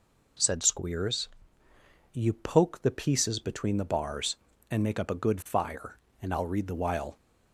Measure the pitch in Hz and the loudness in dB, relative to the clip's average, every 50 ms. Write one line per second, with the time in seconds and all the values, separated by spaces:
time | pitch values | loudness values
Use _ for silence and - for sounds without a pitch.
0 | _ _ _ _ _ _ _ - - - 92 82 - - - - 90 87 85 82 | _ _ _ _ _ _ _ -2 0 0 0 2 0 0 0 0 -6 -4 -2 -2
1 | 92 113 - - - - - - - - _ _ _ - - - - - - _ | -2 -2 -2 -4 -6 -8 -12 -20 -20 -20 _ _ _ -20 -20 -20 -20 -20 -20 _
2 | _ _ - 123 113 113 110 - - - - 156 180 175 - - - 123 - - | _ _ -6 0 0 0 0 0 -8 6 6 6 6 6 -2 0 0 0 0 2
3 | - 151 139 - - - 110 - - 95 - - - 104 101 101 95 82 87 78 | 0 0 2 2 0 0 -2 -4 -6 -6 -6 -2 -2 0 0 0 0 0 0 -2
4 | 73 73 73 71 - - - _ _ _ _ _ _ _ 120 110 107 107 107 - | -2 -4 -6 -4 -4 -4 -6 _ _ _ _ _ _ _ -2 0 0 0 0 -2
5 | - - 92 87 - 110 107 95 - - - 101 85 - - - - - - _ | -2 -4 -4 0 2 0 0 0 -4 0 0 0 0 0 -6 -10 -12 -14 -18 _
6 | _ _ _ _ - 95 92 82 87 85 92 104 95 95 90 82 90 87 90 78 | _ _ _ _ -4 -2 -2 -2 -2 0 -2 -2 -2 -2 -4 -2 0 0 0 -2
7 | 71 71 - _ _ _ _ _ _ _ | -4 -6 -10 _ _ _ _ _ _ _